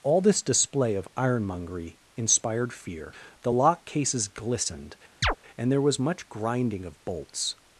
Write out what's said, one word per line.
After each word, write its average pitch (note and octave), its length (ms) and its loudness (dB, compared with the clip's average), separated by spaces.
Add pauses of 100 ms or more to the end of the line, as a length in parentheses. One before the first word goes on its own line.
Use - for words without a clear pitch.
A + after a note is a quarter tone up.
All D3+ 160 4
this F#3+ 220 6
display B2 540 2
of F#2+ 200 -4
ironmongery F2+ 840 -2 (160)
inspired A#2 580 0
fear. D#2+ 400 -12 (300)
The B2 80 2
lock C3+ 340 4
cases B2+ 460 -4
glistened, G2 680 -6 (600)
and A#2+ 160 0
there C#3 100 4
was C#3+ 160 2
much - 300 -2
grinding A2+ 560 -2
of E2 220 -14
bolts. - 500 -6 (240)